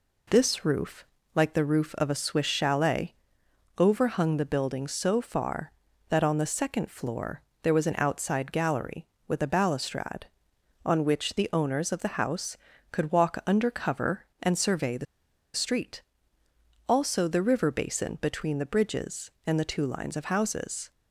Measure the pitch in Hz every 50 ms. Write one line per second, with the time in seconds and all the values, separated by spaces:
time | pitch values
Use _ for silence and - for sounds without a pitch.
0 | _ _ _ _ _ - - 233 262 - - - - 160 139 - - - - -
1 | - _ _ _ _ _ _ 165 156 156 - 165 151 143 151 156 151 - - -
2 | 151 139 143 - - - - 151 143 - - - 151 139 143 143 160 160 131 -
3 | - - _ _ _ _ _ _ _ _ _ _ _ _ _ - 175 202 214 -
4 | 254 240 - - 165 160 156 147 147 139 147 139 135 135 135 131 135 143 - -
5 | - 185 208 240 240 - - 147 123 67 - - 156 - _ _ _ _ _ _
6 | _ _ 165 160 160 151 151 151 151 - - - 277 269 - 220 - - - -
7 | - 120 117 - 104 107 - - _ _ _ _ - 165 156 156 151 165 - -
8 | 147 143 - - - - 151 135 135 143 - 156 165 160 151 123 - - - -
9 | - _ _ _ _ - 156 151 156 139 170 180 196 185 147 131 - - - -
10 | - - - - - - _ _ _ _ _ _ _ _ _ _ _ - 165 160
11 | 151 147 147 - - - - - 202 - - 165 151 139 135 139 170 - 185 170
12 | - 202 - - 110 123 151 190 - - - _ _ - - - _ _ - -
13 | 160 151 170 170 170 165 - - - - 196 214 233 240 - - - - 139 -
14 | 127 123 175 - - _ _ _ - 185 180 - - 208 196 156 143 123 120 127
15 | - _ _ _ _ _ _ _ _ _ - - - - 247 240 - _ - -
16 | _ _ _ _ _ _ _ _ _ _ _ _ _ _ _ _ _ - 254 269
17 | 285 - - - 175 165 160 175 185 233 262 247 - 151 143 - - - - -
18 | - - - - - 151 - - - 156 147 139 143 - - 214 214 - - 131
19 | - - - - - - _ _ _ - 160 156 156 - - - 147 131 - -
20 | - - 151 151 - - 185 202 220 214 - - - - - - - - _ _
21 | _ _